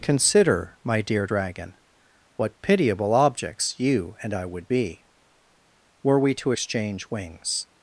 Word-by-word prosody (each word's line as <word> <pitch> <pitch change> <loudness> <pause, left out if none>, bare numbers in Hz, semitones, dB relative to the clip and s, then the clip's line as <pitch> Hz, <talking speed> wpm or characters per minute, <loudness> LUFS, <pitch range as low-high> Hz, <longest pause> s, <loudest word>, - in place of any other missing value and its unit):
Consider, 150 +9 +4
my 115 -3 0
dear 105 -2 -1
dragon, 95 -4 -4 0.6
what 110 - -4
pitiable 110 - +2
objects 125 -1 +2
you 125 -10 0
and 110 - -7
I 95 -3 -4
would 90 -1 -11
be 125 -9 -2 1.0
were 140 0 +4
we 135 0 +3
to 135 0 -2
exchange 105 -5 -3
wings 90 -7 -4
110 Hz, 130 wpm, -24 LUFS, 95-130 Hz, 1.0 s, Consider